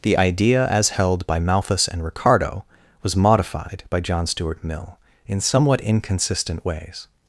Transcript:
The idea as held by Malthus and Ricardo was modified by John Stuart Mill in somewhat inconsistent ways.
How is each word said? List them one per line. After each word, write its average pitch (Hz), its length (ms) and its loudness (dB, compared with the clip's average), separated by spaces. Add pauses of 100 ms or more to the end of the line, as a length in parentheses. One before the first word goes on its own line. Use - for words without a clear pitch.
The 98 140 2
idea 98 500 2
as 104 220 2
held 92 380 0
by 82 120 0
Malthus 90 480 0
and 87 160 -6
Ricardo 95 640 0 (360)
was 95 140 -2
modified 98 720 2
by 90 100 -2
John 87 260 -2
Stuart 82 380 -6
Mill 80 340 -10 (300)
in 101 120 -2
somewhat 135 420 2
inconsistent 98 840 -2
ways. 85 440 -8 (200)